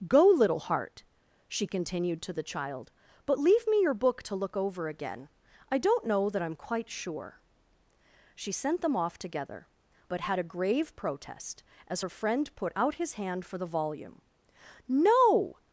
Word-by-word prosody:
Go, 280 - +8
little 390 -3 +7
heart," - - -3 0.4
she 205 - -2
continued 175 -3 -3
to 185 - -6
the 155 -3 -6
child, 140 -2 -7 0.4
"but 280 -1 +3
leave 405 - +5
me 430 -1 +5
your 320 -7 +4
book 255 +2 +1
to 200 - -5
look 195 +1 -4
over 190 -4 -2
again. 145 -3 -9 0.4
I 265 - +2
don't 435 - +2
know 200 -2 +2
that 200 -2 -2
I'm 165 -1 -4
quite 230 +8 -5
sure!" - - -8 1.0
She 200 - -7
sent 290 - 0
them 320 -5 +1
off 170 -4 -2
together, 155 -7 -8 0.4
but 180 -1 -5
had 195 -2 -1
a 165 -2 -5
grave 215 - 0
protest - - -7 0.2
as 180 +1 0
her 190 - -3
friend 230 - -2
put 180 -4 -4
out 255 +9 +1
his 340 -2 -1
hand 185 -3 -5
for 185 - -9
the 185 - -5
volume. 155 -2 -5 0.7
"No 420 - +6
200 Hz, 170 wpm, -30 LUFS, 175-285 Hz, 1.0 s, Go